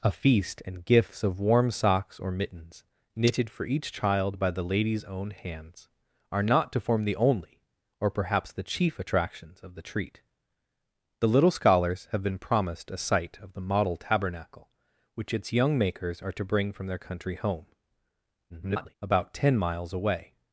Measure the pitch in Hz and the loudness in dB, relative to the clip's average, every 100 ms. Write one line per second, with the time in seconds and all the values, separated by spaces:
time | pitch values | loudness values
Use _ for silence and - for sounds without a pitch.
0 | 110 - 135 113 - - - 92 - 120 | 0 2 4 4 2 -10 -10 -10 4 4
1 | - - 101 92 101 120 123 - 107 95 | 4 -2 -2 0 4 4 4 2 2 2
2 | - - 98 92 98 85 82 - _ _ | 0 -8 -6 -4 -6 -8 -16 -20 _ _
3 | _ - 117 120 117 - 92 143 - - | _ 0 2 2 -4 -4 -4 -4 -4 -2
4 | 104 98 98 98 92 87 87 98 110 110 | 0 2 0 0 -2 0 0 0 2 -2
5 | 101 95 101 98 92 80 80 - _ _ | -4 -8 -8 -8 -10 -10 -14 -20 _ _
6 | _ _ _ 101 104 139 - 120 - 110 | _ _ _ -2 2 2 2 -4 0 0
7 | 104 95 127 113 - _ _ _ _ _ | 0 2 2 2 -4 _ _ _ _ _
8 | 101 - 92 101 - - - - 175 - | -2 -2 0 -2 -2 -10 -8 -2 -2 -2
9 | - 92 85 - 82 87 92 90 - 107 | 0 0 0 -8 -20 -18 -16 -16 -8 -6
10 | 92 - _ _ _ _ _ _ _ _ | -6 -12 _ _ _ _ _ _ _ _
11 | _ _ 113 120 175 - 110 92 87 92 | _ _ 4 6 4 6 6 6 4 -2
12 | - 104 98 95 - 113 92 82 - 95 | -4 -4 -2 -4 0 0 0 -6 -10 -10
13 | - 95 85 - 90 98 92 101 98 85 | 0 0 0 -14 -14 -10 -2 0 0 -2
14 | - 107 95 85 80 - _ _ _ _ | 0 0 0 -6 -14 -20 _ _ _ _
15 | _ - 107 113 - 117 139 143 98 - | _ -10 -4 -4 0 2 2 2 0 0
16 | 87 87 95 - 95 104 101 - 95 92 | -8 -6 -8 -6 0 0 0 -6 -6 -8
17 | - 90 92 87 107 82 - _ _ _ | -8 -8 -6 -4 -4 -4 -8 _ _ _
18 | _ _ _ _ _ 85 95 101 - _ | _ _ _ _ _ -10 -4 -4 -4 _
19 | 98 95 - - 143 123 87 85 87 92 | 0 0 0 0 2 4 0 -2 -6 -2
20 | 101 87 - _ _ | -2 -2 -6 _ _